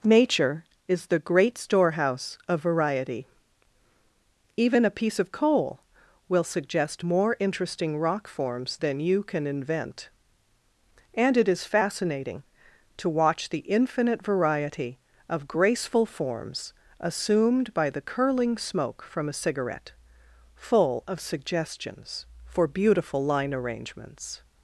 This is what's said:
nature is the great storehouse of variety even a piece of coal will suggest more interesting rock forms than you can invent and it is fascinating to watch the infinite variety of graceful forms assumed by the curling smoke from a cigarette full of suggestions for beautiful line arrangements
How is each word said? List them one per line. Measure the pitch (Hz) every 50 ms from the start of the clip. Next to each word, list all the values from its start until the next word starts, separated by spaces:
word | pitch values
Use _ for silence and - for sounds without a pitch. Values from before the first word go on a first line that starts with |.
| -
nature | 214 220 226 254 - - - 147 127 147 160 - _ _ _ _
is | - 185 175 -
the | _ 175 165
great | - - 175 180 196 196 - -
storehouse | - - 214 190 180 165 156 165 147 135 127 127 - - - _ _
of | - 175 156
variety | 147 170 170 165 156 147 139 131 131 131 123 107 131 _ _ _ _ _ _ _ _ _ _ _ _ _ _ _ _ _ _ _ _ _ _ _ _ _ _
even | - 233 240 240 240 233
a | 202 202
piece | - 226 220 - -
of | 185 _
coal | - - 302 302 302 233 143 131 - - _ _ _ _ _ _ _ _ _
will | _ 185 175 170
suggest | - - 175 139 - - 165 147 151 - - -
more | 170 175 185 202 226 226 -
interesting | 196 196 185 - 185 175 - - 175 160 151
rock | 151 160 165 180 214 _
forms | - - - 139 127 120 123 127 - - -
than | - 147 135 143
you | 156 175 185 202
can | 196 - - 165 147
invent | 143 143 143 131 143 160 160 123 - - - - - _ _ _ _ _ _ _ _ _ _ _ _ _ _ _ _ _ - _ _ -
and | 220 240 269 254
it | 240 220 190
is | 180 - -
fascinating | - - 208 196 202 - - 196 170 143 135 135 123 87 117 - _ _ _ _ - _ _ _ _ _ -
to | - 175
watch | 156 160 160 156 165 - - -
the | - 151 -
infinite | - 196 226 262 254 - - 233 240 233 226
variety | - 208 202 185 165 151 151 147 147 143 - - 139 120 131 _ _ _ _ _ _ -
of | 165 160 139
graceful | - - 160 185 208 240 - - - - 233 226
forms | - - - 156 131 117 110 - - 131 - - - _ _ _ _ - _
assumed | - 170 - - - - 208 214 220 233 247 262 254 -
by | - 165 156 143
the | - 143
curling | - - - - 254 269 262 254 240 240 233 214
smoke | - - - 180 139 117 - -
from | - - - 165 151 147
a | 143 -
cigarette | - 170 139 143 127 117 - - _ - - - - _ - - - - - - - - _
full | - - - 240 220 175 135 123 117 -
of | - 190 160
suggestions | - - - 143 - - 180 165 156 - - - - - 98 - 90 - - - - - - - -
for | - - 185 170
beautiful | 143 - 190 196 220 202 175 - - - 139 139
line | 147 143 139 139 139 139
arrangements | 131 123 120 113 113 120 - - - - - 147 - - - - - _ _ _ _